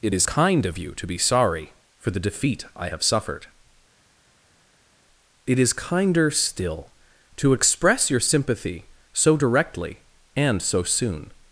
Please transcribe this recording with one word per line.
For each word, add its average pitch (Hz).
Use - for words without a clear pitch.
It 104
is 92
kind 160
of 82
you 87
to -
be 90
sorry 90
for -
the 92
defeat 101
I 90
have 82
suffered, -
it 127
is 127
kinder 175
still -
to 135
express -
your 127
sympathy 117
so 156
directly 131
and 131
so 90
soon. -